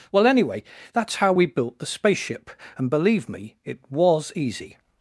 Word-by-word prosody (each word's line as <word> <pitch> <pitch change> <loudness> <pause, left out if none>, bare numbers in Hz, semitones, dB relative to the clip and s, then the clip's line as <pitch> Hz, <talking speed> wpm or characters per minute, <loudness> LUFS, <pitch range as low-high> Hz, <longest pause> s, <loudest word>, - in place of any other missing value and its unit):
Well, 200 +4 +5
anyway, 255 -1 +2 0.3
that's 230 -1 -1
how 195 -2 +3
we 180 -1 +5
built 120 -6 -5
the - - -10
spaceship, - - -2 0.3
and 130 -1 -2
believe 190 +6 +1
me, 105 +3 -13
it - - -11
was 155 0 +2
easy. 130 - -6
175 Hz, 170 wpm, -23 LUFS, 135-200 Hz, 0.3 s, Well